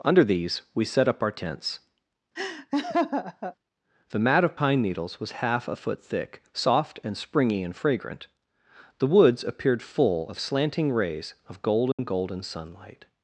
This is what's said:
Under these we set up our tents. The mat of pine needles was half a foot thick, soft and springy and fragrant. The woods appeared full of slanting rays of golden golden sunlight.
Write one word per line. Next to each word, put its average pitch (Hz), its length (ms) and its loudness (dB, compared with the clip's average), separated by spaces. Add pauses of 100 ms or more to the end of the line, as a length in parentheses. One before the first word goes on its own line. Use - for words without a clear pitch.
Under 190 200 6
these 87 400 0 (100)
we 113 120 0
set 131 220 2
up 120 140 0
our 107 100 0
tents. - 480 -8 (2250)
The 110 80 -2
mat 139 260 4
of - 120 -2
pine 139 280 2
needles 90 380 -4
was - 200 -10
half 120 280 -2
a 110 80 -6
foot - 260 -6
thick, - 400 -8 (100)
soft - 500 0
and 104 140 -6
springy 110 480 0
and 87 100 -6
fragrant. - 520 -4 (720)
The 131 80 0
woods 147 360 6
appeared 120 380 -2
full 90 480 0
of - 140 -12
slanting 143 520 -2
rays 85 420 -4 (140)
of - 140 -16
golden 123 420 0
golden 92 380 -4
sunlight. 85 600 -16 (200)